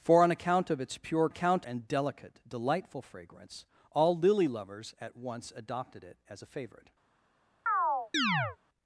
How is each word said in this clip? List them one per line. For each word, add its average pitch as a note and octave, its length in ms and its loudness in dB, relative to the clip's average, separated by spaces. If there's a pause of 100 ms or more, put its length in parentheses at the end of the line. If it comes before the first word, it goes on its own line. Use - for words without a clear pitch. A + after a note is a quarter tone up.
For, E3+ 220 8
on E3+ 80 6
account F3 400 0
of C#3 100 -2
its - 160 -8
pure D#3+ 320 0
account F3+ 400 0
and A#2+ 260 -8
delicate, - 600 -6
delightful B2+ 560 -4
fragrance, - 640 -20 (240)
all E3+ 260 4
lily F#3 300 4
lovers G#2 500 -8
at A#2 180 -12
once A#2+ 400 -10
adopted A#2+ 480 -10
it F2+ 140 -20 (100)
as G#2 140 -16
a G#2+ 60 -16
favorite. - 420 -14 (2000)